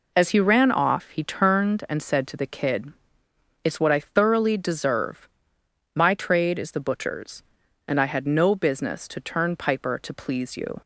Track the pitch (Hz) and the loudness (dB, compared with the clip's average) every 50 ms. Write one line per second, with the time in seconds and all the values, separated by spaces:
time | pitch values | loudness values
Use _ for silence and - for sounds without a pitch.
0 | _ _ _ 180 180 - - 208 190 196 214 247 269 262 - - 143 135 127 - | _ _ _ 2 2 4 4 2 4 6 6 6 6 4 4 2 2 2 0 0
1 | - - - - 151 - - - 196 190 190 196 202 208 208 208 - - 151 151 | -4 -8 -8 -6 -6 -6 0 2 4 4 4 2 2 0 -2 -2 -4 -4 -6 -6
2 | - - 156 139 135 - - - 139 - - - - 135 123 101 117 143 - _ | -2 0 -2 -2 -2 -4 -6 -8 -8 -8 -6 -4 -2 -2 -2 -4 -6 -10 -18 _
3 | _ _ _ _ _ _ _ _ _ _ _ _ _ 160 - - 160 151 147 143 | _ _ _ _ _ _ _ _ _ _ _ _ _ -6 -2 0 2 2 2 2
4 | - _ _ 202 208 220 226 226 220 220 220 202 180 180 165 151 - 135 120 110 | 0 _ _ 4 4 4 4 2 2 0 0 0 -2 -4 -4 -2 -2 0 0 0
5 | - - - - - _ _ _ _ _ _ _ _ _ _ _ _ _ _ - | -2 -4 -8 -14 -20 _ _ _ _ _ _ _ _ _ _ _ _ _ _ 2
6 | 170 180 196 - - - 180 175 175 175 175 175 101 - - 151 139 139 127 _ | 2 2 2 0 0 0 2 2 2 0 -2 -4 -6 -6 -8 -6 -4 -4 -4 _
7 | - - - - - - - - _ _ _ _ _ _ _ _ _ - 143 143 | -6 -8 -8 -8 -12 -16 -18 -20 _ _ _ _ _ _ _ _ _ -2 0 0
8 | 135 135 - 135 135 143 147 156 170 190 208 190 - 151 135 - 143 104 71 - | 0 0 -2 -4 -2 0 2 2 4 2 2 2 0 -2 0 -2 -4 -6 -6 -8
9 | - - - 135 _ - - 170 165 175 175 - - - 139 - - 131 123 - | -12 -12 -12 -12 _ -6 -4 -2 -2 -2 -4 -2 -2 -2 -2 -2 -2 -4 -4 -4
10 | - - 131 - - - 131 127 127 - - - 50 - - - _ | -6 -12 -14 -10 -6 -4 -4 -4 -4 -6 -8 -8 -8 -8 -8 -10 _